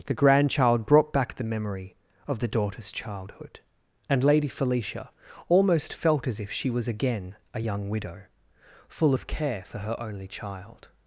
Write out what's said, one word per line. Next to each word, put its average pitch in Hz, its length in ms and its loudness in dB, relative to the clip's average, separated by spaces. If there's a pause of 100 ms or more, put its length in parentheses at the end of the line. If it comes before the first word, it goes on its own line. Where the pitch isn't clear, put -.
The 127 80 0
grandchild 135 720 4
brought 151 260 6
back 131 220 0
the - 80 -8
memory 104 520 -6 (320)
of 113 120 -2
the 117 80 -2
daughter's 104 440 -2
childhood, - 680 -10 (500)
and 127 140 2
Lady 147 240 4
Felicia 123 640 -4 (360)
almost 185 460 4
felt 156 340 0
as 107 120 -4
if 101 120 -6
she - 200 -2
was 117 160 -2
again 107 480 -2 (180)
a 117 80 -6
young 101 300 -4
widow, 101 340 -6 (640)
full 147 260 2
of - 140 0
care 120 380 -4
for - 140 -12
her 107 220 -6
only 104 280 -8
child. 98 600 -12 (180)